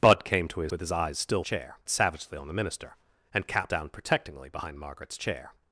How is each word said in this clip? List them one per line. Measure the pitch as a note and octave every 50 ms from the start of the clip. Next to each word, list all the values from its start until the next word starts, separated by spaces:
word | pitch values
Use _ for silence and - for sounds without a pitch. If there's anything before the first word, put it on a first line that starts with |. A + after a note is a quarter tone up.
Bud | - A2 G2+ - -
came | - G#2 F#2 E2+
to | D#2+ - F2+
his | D#2+ D2
with | F2 E2
his | F#2 E2
eyes | F2+ E2+ E2 D#2 D2
still | - - - A2 F#2+
chair | D#2+ - A2+ E2 B1 - - - _ -
savagely | - - A2 F2+ D#2 D#2 - - -
on | C#2+ C#2
the | D2
minister, | E2 G#2 G#2+ F2 - - - - - _ _ _ _ _ _ _
and | - G2+ F#2
Cap | - - G2+ F#2 -
down | F2 D#2+ D#2
protectingly | D2 - - _ - D#3 C#3 - - D2+ C2+ C2+ C#2
behind | - - - D#2+ D2
Margaret's | C#2+ D2 C#2+ C#2 - C#2+ _ -
chair. | - - A#2 G#2 C#2+ - - - _ _ _